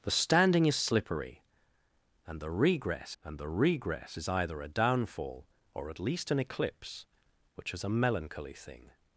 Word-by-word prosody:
The - - -4
standing 170 0 +6
is 150 -3 +4
slippery, 110 - -1 0.8
and 80 -1 -10
the 75 +1 -8
regress 125 - 0
and 75 -1 -11
the 75 +1 -9
regress 140 - 0
is 80 +2 -6
either 85 -5 -2
a 75 - -9
downfall, 110 - -1 0.3
or 75 - -8
at - - -13
least 175 -1 -3
an 145 - +2
eclipse, 130 - -5 0.5
which - - -7
is 90 - -7
a 100 - -4
melancholy 110 -8 -1
thing. - - -17
100 Hz, 155 wpm, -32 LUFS, -, 0.8 s, standing